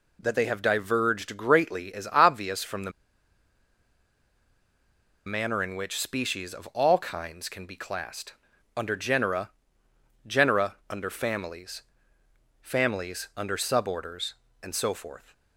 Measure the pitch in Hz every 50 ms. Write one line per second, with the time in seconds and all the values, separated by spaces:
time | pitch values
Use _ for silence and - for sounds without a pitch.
0 | _ _ _ - - 117 110 123 117 120 117 104 101 110 107 107 98 98 117 113
1 | 113 117 110 104 - - 107 101 107 120 151 165 165 - - 90 87 95 - 131
2 | - - - 143 160 170 143 107 101 92 98 - - - - 98 98 95 - _
3 | _ _ _ _ _ _ _ _ _ _ _ _ _ _ _ _ _ _ _ _
4 | _ _ _ _ _ _ _ _ _ _ _ _ _ _ _ _ _ _ _ _
5 | _ _ _ _ _ 98 104 107 113 113 113 104 92 92 95 92 98 95 - -
6 | - - - 131 127 - - 98 92 87 - - 92 92 _ 117 135 156 175 175
7 | - - - 85 82 82 80 87 90 - - 98 92 90 95 - - - 98 90
8 | 78 58 - - - - - _ _ _ _ _ _ _ _ 120 113 104 104 92
9 | 95 117 131 135 117 95 90 90 101 - _ _ _ _ _ _ _ _ _ _
10 | _ _ _ _ _ 110 - 135 139 135 110 101 98 101 - _ _ _ 104 101
11 | 95 95 - - 131 117 110 104 90 82 85 85 90 - - - _ _ _ _
12 | _ _ _ _ _ _ _ _ _ _ _ _ _ - - 127 127 123 107 95
13 | 90 90 90 - - - _ 101 104 98 98 92 - - 131 120 104 101 90 85
14 | 82 85 87 87 - - - _ _ _ _ _ - 95 85 - - 110 95 -
15 | - 85 67 64 _ - _ _ _ _ _